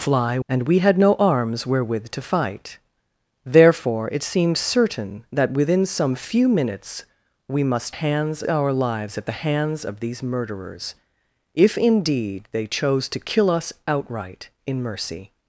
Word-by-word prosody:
Fly 125 -3 +1
and 130 +1 -1
we 175 +3 +5
had 195 0 +5
no 200 +1 +6
arms 125 - +1
wherewith 115 -4 -2
to - - -7
fight, - - -4 0.7
therefore 130 -6 +6
it 145 - -3
seemed 170 -1 +1
certain 115 - 0
that 135 -3 +1
within 165 +8 +2
some 155 -8 0
few 235 - +1
minutes 130 - -2 0.4
we 140 +2 -1
must 120 -3 -2
hands 150 0 -3
our 145 -4 0
lives 115 -5 -3
at 105 - -8
the - - -4
hands 150 +3 -3
of 100 +1 -9
these 115 +1 -7
murderers, 115 -7 -7 0.6
if 210 - +5
indeed 145 - 0
they 110 -1 -4
chose 135 +2 0
to - - -6
kill 210 -5 +2
us 170 -1 -1 0.2
outright 115 -10 -5 0.2
in 135 -2 -4
mercy. 95 -5 -7
135 Hz, 150 wpm, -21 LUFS, 115-165 Hz, 0.7 s, no